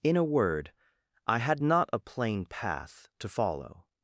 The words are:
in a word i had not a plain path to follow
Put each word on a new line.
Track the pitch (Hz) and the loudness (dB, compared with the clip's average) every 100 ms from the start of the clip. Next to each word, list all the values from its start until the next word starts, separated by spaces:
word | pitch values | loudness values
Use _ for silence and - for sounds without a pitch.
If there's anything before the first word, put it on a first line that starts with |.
in | 151 175 | 4 2
a | |
word | 160 147 95 76 73 _ _ _ _ _ - | 4 4 2 0 -6 _ _ _ _ _ -2
i | 117 | 0
had | 127 151 | 0 0
not | 147 170 - | 2 2 2
a | 113 | -4
plain | - - 117 104 90 | -6 -4 -2 -2 -4
path | - 107 73 - - - _ | -6 -6 -6 -8 -20 -20 _
to | 98 | -8
follow | - 104 73 64 - _ _ | -2 -2 -2 -10 -18 _ _